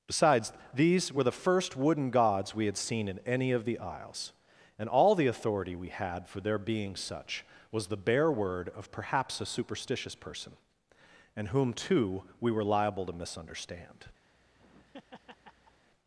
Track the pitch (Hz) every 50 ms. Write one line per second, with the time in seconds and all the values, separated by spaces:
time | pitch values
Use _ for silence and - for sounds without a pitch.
0 | _ - - - 175 156 139 120 107 - - - - - - 123 156 170 180 185
1 | 170 - 131 143 131 123 - - - 185 180 185 185 - - 131 135 156 165 151
2 | 139 127 117 123 117 110 98 98 98 - - 110 110 104 98 - - - 123 113
3 | 104 98 92 101 - 123 123 127 131 131 123 123 107 120 113 - 104 - - -
4 | 110 107 - - - - _ _ _ _ _ - - _ _ - 131 117 - 131
5 | 160 202 214 175 147 123 110 - - 113 104 98 92 90 87 87 90 85 - -
6 | 104 90 87 90 92 - - 101 92 107 107 107 98 110 113 110 104 98 92 -
7 | - - 87 76 - - - - - - - - - _ - 110 104 - 107 101
8 | 90 117 113 135 156 165 147 110 101 92 90 90 87 - - 107 - - - -
9 | - - - 139 127 - - - 107 - - - 120 - 110 - - - 127 113
10 | - - - - - 92 - - - - - _ _ _ _ _ _ _ _ _
11 | - - - - - _ _ 110 104 - - 139 135 123 110 - - - 196 160
12 | 113 95 92 95 - - - _ 117 120 113 110 104 101 104 104 104 107 98 98
13 | 92 87 85 85 85 - - 90 82 87 87 - - - 90 87 - - - -
14 | - - - _ _ _ _ _ _ _ _ _ _ _ _ - _ _ _ 269
15 | _ _ - - _ - - _ _ 208 _ _ _ _ _ _ _ _ _ _
16 | _